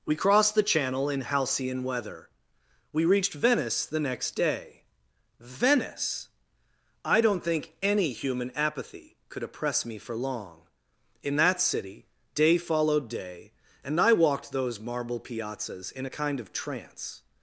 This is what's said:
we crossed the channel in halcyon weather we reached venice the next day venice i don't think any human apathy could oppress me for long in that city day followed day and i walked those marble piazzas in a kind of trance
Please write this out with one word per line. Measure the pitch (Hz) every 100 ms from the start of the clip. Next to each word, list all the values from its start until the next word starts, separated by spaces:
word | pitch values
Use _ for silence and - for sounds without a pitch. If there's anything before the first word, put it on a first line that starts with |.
we | -
crossed | 151 196 208 208
the | 214
channel | 202 156 135 131 143
in | 139
halcyon | 127 139 127 - 127 127
weather | 127 123 107 85 - _ _ _ _ _ _
we | 156
reached | 165 196 190
venice | 147 233 214 120 -
the | - 156
next | 143 123 -
day | - 170 117 80 - _ _ _ _ _ _
venice | 120 131 247 285 117 - - - - _ _ _ _ _ _ _
i | 156 196
don't | 220 190
think | 170 165 - _
any | 196 208 165
human | 113 135 127 123
apathy | 147 151 143 - 85 - _ _
could | -
oppress | 113 - 151 131
me | 120 110
for | -
long | 117 135 123 95 82 _ _ _ _ _ _
in | 147
that | 143 165 190
city | - 123 98 107 _ _ _
day | - 156 170
followed | 170 156 156 151 120
day | 113 92 90 98 _ _ _
and | 135 156
i | 202
walked | 214 160 139 -
those | 135 127 107
marble | 113 120 120 120
piazzas | - 113 107 104 - 95 95
in | 135
a | 131
kind | - 147 139
of | 107
trance | - - 127 80 - - - _ _